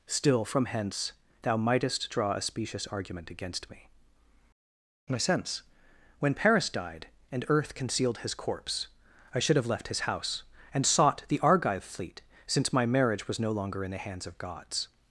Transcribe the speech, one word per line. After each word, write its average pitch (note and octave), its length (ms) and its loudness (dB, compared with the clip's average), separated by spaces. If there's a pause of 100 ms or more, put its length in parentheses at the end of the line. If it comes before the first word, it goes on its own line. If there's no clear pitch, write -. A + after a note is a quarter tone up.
Still, B2+ 380 2
from C3 200 2
hence G#2 480 -4 (300)
thou A#2 140 2
mightest B2 520 2
draw G2+ 240 0
a G2+ 80 -2
specious - 460 -6
argument F#2 420 -8
against F2+ 400 -8
me; - 200 -20 (1160)
my B2+ 100 -2
sense - 460 -2 (560)
when C#3+ 140 2
Paris G#3+ 360 4
died, E2 380 -8 (240)
and B2+ 160 -4
Earth D3+ 260 2
concealed B2 460 0
his - 140 -6
corpse, - 540 -6 (460)
I C3 60 0
should D3 160 4
have A#2+ 120 2
left A2 200 -2
his - 140 -4
house - 420 -4 (300)
and C#3 120 0
sought - 420 6
the D3 120 0
Argive D3 440 4
fleet, - 380 -10 (240)
since - 280 0
my B2+ 120 4
marriage A#2+ 420 2
was G#2+ 120 -4
no A2 120 0
longer G2 320 -2
in F#2+ 80 -6
the F#2+ 60 -6
hands F#2 300 -8
of F2 100 -14
gods. - 520 -8 (200)